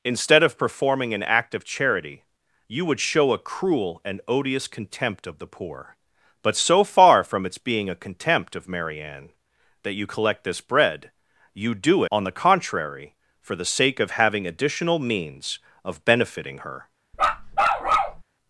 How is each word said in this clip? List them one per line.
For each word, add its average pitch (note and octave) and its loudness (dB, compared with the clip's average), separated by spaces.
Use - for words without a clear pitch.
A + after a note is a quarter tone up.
Instead B2 4
of D#3+ 2
performing C3 -2
an G2+ -4
act A2+ 0
of G#2 -6
charity, F2+ -4
you D3 -6
would D3 -2
show C#3+ 2
a G2+ -2
cruel A2 -2
and G2 -8
odious C3+ -2
contempt A2 -8
of D#2 -14
the - -14
poor; D2+ -14
but G#2+ 0
so F#3 4
far E3+ 8
from F#2+ -4
its - -8
being A2 -4
a F2+ -6
contempt A2 -4
of E2+ -10
Marianne, D2+ -10
that G#2 -6
you G2+ -6
collect G#2+ -2
this F2+ -4
bread, A2+ 0
you A2 -4
do C#3+ 2
on G#2 0
the F#2 -4
contrary, D#2 0
for - -6
the F2 -8
sake C3 0
of G2+ -2
having G#2+ 0
additional D3 -2
means F2 -6
of - -10
benefiting E2 0
her." C2+ -14